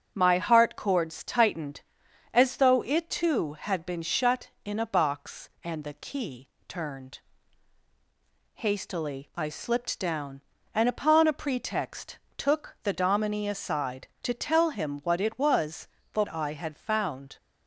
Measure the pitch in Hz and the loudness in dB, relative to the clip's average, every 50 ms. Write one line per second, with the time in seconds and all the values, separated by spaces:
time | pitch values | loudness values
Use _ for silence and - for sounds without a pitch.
0 | _ _ _ 196 185 180 180 185 180 - 240 233 233 226 - - - 208 185 175 | _ _ _ 4 4 4 4 4 4 6 8 8 8 6 2 -6 0 2 2 2
1 | 165 160 - - - - - 240 226 220 - - 151 143 147 - _ _ _ _ | 2 0 -6 -12 -12 -4 2 4 4 4 2 -4 -6 -6 -8 -12 _ _ _ _
2 | _ _ _ _ _ _ - 240 269 254 - - 269 254 254 254 - 220 277 339 | _ _ _ _ _ _ 4 4 4 4 4 4 6 6 6 4 2 0 0 -2
3 | 330 _ - - 339 339 302 226 170 147 151 - - 208 202 170 165 - 175 170 | 0 _ -6 -2 0 2 2 2 0 -2 -6 -8 -4 -2 -2 -2 -2 -6 -6 -4
4 | 165 - - - 254 240 254 - - - _ _ _ 202 208 214 226 - - 185 | -4 -4 -2 2 2 2 0 0 -6 -20 _ _ _ -6 -4 -4 -4 0 2 2
5 | 160 143 143 - _ - - - - - _ _ - 170 165 156 143 147 143 _ | 2 2 0 -4 _ -18 -16 -16 -18 -20 _ _ -6 -6 -6 -4 -6 -8 -10 _
6 | - - - 285 247 160 127 117 135 _ _ _ _ - - 185 160 147 139 135 | -14 -8 -6 -4 -4 -4 -8 -12 -16 _ _ _ _ -12 -8 -6 -6 -6 -6 -10
7 | 131 131 - - _ _ _ _ _ _ _ _ _ _ _ _ _ _ _ _ | -12 -14 -16 -20 _ _ _ _ _ _ _ _ _ _ _ _ _ _ _ _
8 | _ _ _ _ _ _ _ _ _ _ _ - - 214 208 196 - - - 170 | _ _ _ _ _ _ _ _ _ _ _ -4 -2 -2 -2 -2 -4 -6 -6 -4
9 | 156 147 139 135 143 _ _ - 160 151 - - - - 233 247 240 - - _ | -4 -4 -6 -8 -12 _ _ -6 -6 -6 -6 -10 -2 -2 -2 -2 -2 -6 -6 _
10 | 196 175 160 156 143 139 135 139 _ _ _ _ _ _ _ 214 233 240 240 - | -4 -4 -2 -4 -6 -8 -10 -14 _ _ _ _ _ _ _ 0 0 0 0 0
11 | - 302 311 320 320 311 294 - - 294 254 247 - - 208 165 135 - - - | 2 4 6 6 6 4 0 -2 -4 -2 -2 -2 -4 -4 -4 -4 -4 -4 -10 -16
12 | - - - _ _ _ _ - - 269 302 302 - - - _ _ 208 180 - | -16 -16 -18 _ _ _ _ -4 0 0 0 0 -2 -20 -20 _ _ -4 -2 0
13 | 180 185 196 208 214 208 208 208 208 202 202 - - - 165 147 139 127 127 131 | 0 2 2 2 0 -2 -2 -2 -2 -4 -4 -6 -4 -4 -2 -2 -2 -4 -6 -8
14 | - _ _ _ - - 240 _ - - 311 320 339 330 - 208 160 143 143 143 | -14 _ _ _ -6 -6 -4 _ -2 2 2 2 2 2 0 -2 -4 -4 -4 -4
15 | _ 175 170 170 196 220 - - 277 302 277 190 156 151 160 - - _ _ _ | _ 0 0 2 0 -2 0 0 2 2 4 2 0 -2 -6 -12 -16 _ _ _
16 | _ _ _ 214 208 - 170 160 156 147 151 147 175 160 151 _ _ - 214 220 | _ _ _ -2 -2 0 -2 -4 -4 -4 -4 -6 -8 -8 -8 _ _ -2 -2 0
17 | 208 165 131 135 139 135 - _ _ _ _ _ _ | 0 -2 -4 -6 -12 -16 -18 _ _ _ _ _ _